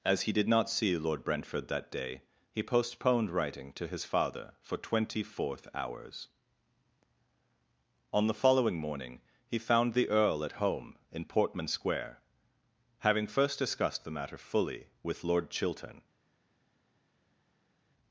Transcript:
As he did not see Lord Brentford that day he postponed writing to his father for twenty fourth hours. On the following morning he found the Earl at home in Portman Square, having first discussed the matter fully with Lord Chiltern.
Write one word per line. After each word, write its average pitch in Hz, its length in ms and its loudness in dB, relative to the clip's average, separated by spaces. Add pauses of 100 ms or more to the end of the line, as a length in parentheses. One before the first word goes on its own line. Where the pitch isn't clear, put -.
As 98 200 2
he 110 80 0
did 104 160 2
not 113 220 4
see 95 280 0
Lord 78 260 -2
Brentford 73 440 -2
that 73 240 -4
day 65 320 -6 (300)
he 107 100 -4
postponed 120 680 2
writing 73 420 -2
to 85 160 -6
his 82 160 -6
father 71 480 -2 (100)
for - 140 -4
twenty 110 480 -2
fourth 71 500 -4
hours. 62 540 -8 (1800)
On 104 160 4
the 110 60 2
following 127 440 4
morning 71 440 -6 (260)
he 117 120 -2
found 117 340 2
the 123 160 2
Earl 98 340 4
at 76 100 -4
home 78 440 -2 (140)
in 85 140 -6
Portman 92 420 0
Square, 64 520 -4 (800)
having 107 280 2
first 139 320 0
discussed - 440 -2
the 82 80 -8
matter 73 260 -6
fully 71 500 -2 (160)
with 85 200 -4
Lord 87 280 0
Chiltern. - 500 -6 (2000)